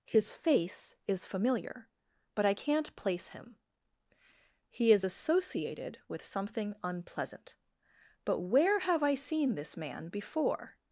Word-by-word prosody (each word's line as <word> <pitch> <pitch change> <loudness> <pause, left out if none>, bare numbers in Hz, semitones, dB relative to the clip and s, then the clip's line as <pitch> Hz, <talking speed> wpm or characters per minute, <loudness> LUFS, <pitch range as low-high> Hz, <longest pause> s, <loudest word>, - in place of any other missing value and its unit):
His 220 -2 +4
face 255 - +1
is 195 -2 0
familiar, 230 +3 -3 0.5
but 205 - +1
I 200 - +4
can't 295 +9 -2
place 185 -3 -1
him. 240 -3 -17 1.1
He 230 -2 +3
is 200 -3 +6
associated 325 - +2
with - - -9
something 205 +1 -1
unpleasant. 180 -1 -7 0.7
But - - 0
where 290 - +3
have 355 -4 0
I 285 -1 +3
seen 280 -3 +2
this 150 +2 0
man 160 +1 -8
before?" 205 - -4
220 Hz, 125 wpm, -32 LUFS, 190-295 Hz, 1.1 s, is